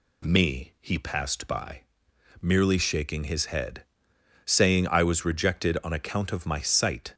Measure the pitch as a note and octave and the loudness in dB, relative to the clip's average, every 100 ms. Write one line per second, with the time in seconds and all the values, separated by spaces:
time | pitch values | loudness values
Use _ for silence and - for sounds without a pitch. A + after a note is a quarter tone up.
0 | _ _ D2+ F#2 E2 C2 C2+ _ - F2 | _ _ 2 4 4 0 -10 _ -6 -6
1 | - D2 C2+ - - A1+ - - _ _ | -4 -6 -4 -8 -6 -6 -6 -16 _ _
2 | _ _ _ - E2+ F#2 F#2+ F#2 - D#2 | _ _ _ -6 0 2 4 2 0 -2
3 | D2 D#2+ D2+ D#2 - D#2+ A1+ - _ _ | -4 -6 -4 -4 -4 -4 -6 -10 _ _
4 | _ _ _ _ - - F#2+ F#2 F2+ E2+ | _ _ _ _ -2 4 6 6 4 4
5 | F2 E2+ E2+ D#2+ F#2+ F2 F2 E2 E2 D#2+ | 4 2 0 0 0 0 -2 -2 -4 -6
6 | - G#2 G2 F2+ E2+ D2+ - - G#2 C2 | -4 -4 -4 -4 -4 -4 0 0 0 -4
7 | - | -12